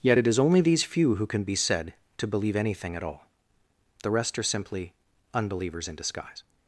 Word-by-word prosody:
Yet 125 -1 +6
it 120 -1 +5
is 115 +2 +4
only 170 +7 +7
these 165 -1 +5
few 165 -13 +2
who 105 - -2
can 105 -1 -2
be 100 0 -4
said 95 - +1 0.3
to 115 - -2
believe 105 0 -1
anything 100 -5 -2
at 85 - -7
all; 75 -3 -9 0.7
the 105 - -3
rest 115 +1 0
are 115 - -2
simply 100 -4 -3 0.4
unbelievers 90 -7 -4
in 80 - -12
disguise. - - -7
105 Hz, 200 wpm, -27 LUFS, 95-120 Hz, 0.7 s, only